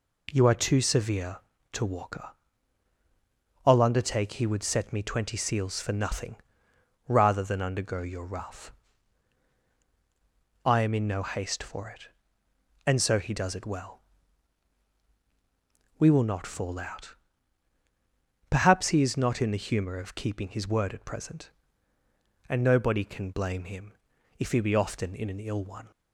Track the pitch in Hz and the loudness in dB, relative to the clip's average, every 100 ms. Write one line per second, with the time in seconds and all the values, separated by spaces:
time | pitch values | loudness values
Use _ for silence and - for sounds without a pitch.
0 | _ _ - 135 120 117 - 139 - 131 | _ _ -2 4 4 4 2 2 4 0
1 | 110 101 90 92 _ _ _ - 104 90 | 0 -4 -6 -12 _ _ _ -6 -4 -4
2 | - - - _ _ _ _ _ _ _ | -10 -12 -14 _ _ _ _ _ _ _
3 | _ _ _ _ _ _ - 127 117 123 | _ _ _ _ _ _ 6 8 6 4
4 | - 110 104 - 113 107 - 120 - 107 | 0 -2 -2 -2 -2 -2 0 -2 -2 -6
5 | 104 120 104 104 - 107 95 - - 104 | -4 -4 -4 -4 -2 -2 -4 -6 -4 -2
6 | 104 - - - _ _ _ _ _ _ | -2 -4 -8 -14 _ _ _ _ _ _
7 | - 120 104 101 98 98 92 95 95 92 | 0 6 6 4 -2 -2 -2 -4 -4 -6
8 | 90 90 87 90 92 - - - _ _ | -6 -8 -8 -10 -10 -16 -20 -20 _ _
9 | _ _ _ _ _ _ _ _ _ _ | _ _ _ _ _ _ _ _ _ _
10 | _ _ _ _ _ _ 131 117 110 110 | _ _ _ _ _ _ 2 4 4 0
11 | 107 98 95 - 95 - - - 107 - | 0 -2 -4 -6 -6 -8 -8 -10 -12 -16
12 | - _ _ _ _ _ _ _ - 131 | -20 _ _ _ _ _ _ _ 0 2
13 | - 110 - 104 95 117 107 95 90 - | 2 0 0 -6 -4 -6 -8 -8 -10 -20
14 | _ _ _ _ _ _ _ _ _ _ | _ _ _ _ _ _ _ _ _ _
15 | _ _ _ _ _ _ _ _ _ _ | _ _ _ _ _ _ _ _ _ _
16 | 156 143 113 95 - - 87 90 87 - | 6 6 2 -2 -6 -6 -6 -6 -8 -12
17 | - - _ _ _ _ _ _ _ _ | -16 -20 _ _ _ _ _ _ _ _
18 | _ _ _ _ _ 135 175 185 - 156 | _ _ _ _ _ 4 6 6 4 4
19 | 135 - 123 120 113 104 - 110 92 92 | 4 2 0 2 0 -2 0 0 0 -6
20 | 95 - 113 98 98 110 98 110 98 107 | -10 -6 -6 -4 -6 -6 -2 0 0 -6
21 | - 110 - 160 - _ _ _ _ _ | -10 -10 -10 -14 -16 _ _ _ _ _
22 | _ _ _ _ _ 127 127 127 117 107 | _ _ _ _ _ 0 4 4 4 0
23 | 98 - 95 98 95 92 90 95 104 _ | -2 -6 -6 -4 -2 -4 -8 -12 -14 _
24 | _ _ _ _ 131 127 104 107 98 - | _ _ _ _ -2 0 2 2 2 -4
25 | 90 95 107 95 110 104 98 - 107 _ | -8 -6 -8 -6 -6 -6 -6 -12 -18 _
26 | _ | _